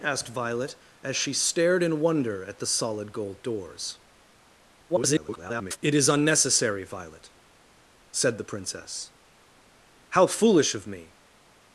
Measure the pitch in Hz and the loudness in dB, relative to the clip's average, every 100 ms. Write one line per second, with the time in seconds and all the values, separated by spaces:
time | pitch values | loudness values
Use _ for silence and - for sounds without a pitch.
0 | 151 131 - 120 117 117 143 - - - | -2 -2 -4 -4 -2 -2 -4 -8 -20 -12
1 | 135 135 - 135 - - 170 185 170 156 | -6 -4 -2 0 0 2 4 4 2 2
2 | 165 160 117 98 92 - 123 - 120 107 | 2 2 0 -4 -8 -8 -2 -2 -2 -4
3 | 107 110 101 95 127 110 85 - - - | -6 -8 -8 -8 -6 -6 -8 -10 -12 -12
4 | _ _ _ _ _ _ _ _ _ 170 | _ _ _ _ _ _ _ _ _ 0
5 | 127 151 - 110 90 117 95 - 151 147 | 2 0 -2 -10 -6 -6 -6 -2 2 4
6 | 139 147 151 151 131 - 117 101 90 98 | 4 4 4 4 2 2 0 -2 -8 -12
7 | 85 80 - _ _ _ _ _ _ _ | -14 -18 -20 _ _ _ _ _ _ _
8 | _ - 131 107 104 104 92 90 - - | _ -2 -2 -2 -8 -8 -10 -12 -12 -12
9 | - _ _ _ _ _ _ _ _ _ | -14 _ _ _ _ _ _ _ _ _
10 | _ 180 185 - 233 175 - 113 104 95 | _ 4 4 6 6 6 4 -2 -10 -14
11 | 82 _ _ _ _ _ _ | -16 _ _ _ _ _ _